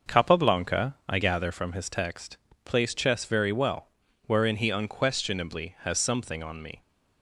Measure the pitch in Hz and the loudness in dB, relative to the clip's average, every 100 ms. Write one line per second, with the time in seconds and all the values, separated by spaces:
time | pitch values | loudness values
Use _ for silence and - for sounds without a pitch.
0 | - 120 - 175 120 90 85 92 127 - | 4 2 6 6 6 4 2 -2 -2 -6
1 | - 95 95 87 87 - 90 90 - - | -4 0 2 2 -2 -4 -6 -6 -6 -6
2 | 85 - - - _ - - 123 117 - | -6 -8 -16 -20 _ -20 -2 0 0 0
3 | 139 113 - 110 101 110 135 - - _ | 0 0 0 0 2 0 0 -2 -10 _
4 | _ _ - 110 110 107 113 98 107 - | _ _ 0 2 2 2 0 0 -4 0
5 | 131 - - 95 85 82 82 - 90 85 | 0 0 -4 -4 -4 -8 -10 -8 -4 -2
6 | - 120 - 80 80 80 78 - _ _ | 0 -2 -4 -8 -8 -10 -14 -16 _ _
7 | _ _ | _ _